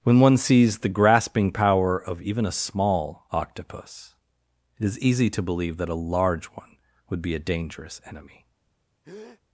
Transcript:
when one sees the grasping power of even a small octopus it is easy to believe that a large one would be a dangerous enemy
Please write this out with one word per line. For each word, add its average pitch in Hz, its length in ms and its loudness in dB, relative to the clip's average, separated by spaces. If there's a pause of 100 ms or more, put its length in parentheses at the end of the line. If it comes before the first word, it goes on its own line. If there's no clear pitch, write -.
when 120 160 6
one 135 180 6
sees 120 420 4
the 104 100 -4
grasping 104 640 2
power 95 460 2
of 85 240 -10
even 107 240 -4
a 90 60 -4
small 90 800 -4
octopus - 800 -10 (680)
it 107 60 -2
is 101 140 -4
easy 123 320 2
to - 100 -4
believe 87 360 -4
that 85 120 -4
a 85 60 -4
large 85 500 -2
one - 320 -20 (320)
would 90 100 -6
be 82 140 -6
a 80 60 -4
dangerous 82 680 -8
enemy - 400 -20 (1080)